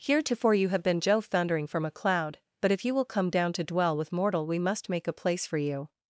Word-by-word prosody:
Heretofore 245 -6 +3
you 190 -1 +3
have 190 -1 0
been 175 -1 +2
Jove 205 +5 +3
thundering 170 -4 0
from 160 +1 -2
a 155 - -5
cloud, 165 -4 -1 0.2
but 195 - +3
if 195 -1 0
you 250 +2 0
will 265 -1 +2
come 195 -6 -1
down 175 -1 +1
to 175 - -2
dwell 170 -1 +1
with 155 0 -4
mortal 175 -3 0
we 165 +1 -1
must 190 +4 -2
make 175 -2 -3
a 170 - -1
place 180 +2 -1
for 160 - -3
you." 145 0 -4
175 Hz, 255 wpm, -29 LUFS, 165-195 Hz, 0.2 s, Heretofore